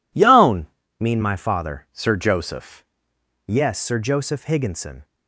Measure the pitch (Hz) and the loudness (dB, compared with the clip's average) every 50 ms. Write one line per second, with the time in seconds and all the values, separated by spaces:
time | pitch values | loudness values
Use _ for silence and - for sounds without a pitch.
0 | _ _ _ 139 196 240 262 247 202 135 101 87 76 - _ _ _ _ _ _ | _ _ _ 2 6 8 8 8 8 6 2 -2 -6 -10 _ _ _ _ _ _
1 | 113 117 117 113 107 101 98 92 - 113 101 87 82 78 71 - _ _ _ - | -2 -2 0 0 0 -2 -2 -2 -2 -4 -4 -2 -4 -6 -10 -10 _ _ _ -4
2 | - 113 107 90 - 107 98 87 80 - - 64 - - - - _ _ _ _ | 0 0 0 2 2 0 0 0 -2 -8 -12 -12 -14 -18 -20 -20 _ _ _ _
3 | _ _ _ _ _ _ _ _ _ - 104 131 147 131 101 - - - 123 117 | _ _ _ _ _ _ _ _ _ -4 -2 0 0 -2 -2 -6 -6 -4 -4 -4
4 | 107 127 139 143 139 - 151 139 - - 160 151 131 101 85 - - 78 67 65 | -2 -2 -2 -2 -2 -6 -8 -8 -4 -4 -4 -2 -2 -4 -6 -8 -10 -12 -14 -16
5 | - _ _ _ _ | -20 _ _ _ _